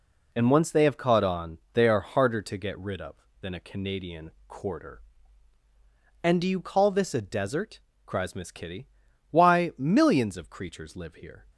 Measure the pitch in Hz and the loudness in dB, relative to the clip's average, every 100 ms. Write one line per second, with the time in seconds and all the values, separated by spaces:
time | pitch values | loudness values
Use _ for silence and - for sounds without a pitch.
0 | _ _ _ 117 120 147 165 156 151 - | _ _ _ 0 4 4 4 4 2 2
1 | 127 113 98 87 82 80 _ 120 117 104 | 2 4 4 -2 -8 -14 _ 2 4 4
2 | - - 127 110 98 101 98 80 98 92 | 0 2 2 0 -8 -8 -8 -8 -10 -10
3 | 76 - _ _ 98 90 - 101 98 98 | -12 -16 _ _ -12 -12 -10 -8 -6 -6
4 | 90 82 80 _ _ - 101 80 69 - | -8 -12 -16 _ _ -10 -8 -8 -14 -20
5 | - _ _ _ _ _ _ _ _ _ | -20 _ _ _ _ _ _ _ _ _
6 | _ _ 170 175 185 190 - 196 202 190 | _ _ 0 2 0 -2 -2 2 4 2
7 | 190 127 98 110 101 147 214 - _ _ | -2 -4 -4 -4 -4 -4 -8 -14 _ _
8 | - 98 92 98 87 - 85 92 139 _ | -8 -6 -6 -8 -14 -14 -12 -12 -16 _
9 | _ _ _ 156 175 175 170 - 139 226 | _ _ _ 4 6 6 0 -4 2 4
10 | 320 160 110 90 80 - 90 - 80 92 | 4 4 0 -6 -14 -12 -12 -12 -14 -12
11 | 82 - 80 60 - | -14 -14 -20 -20 -20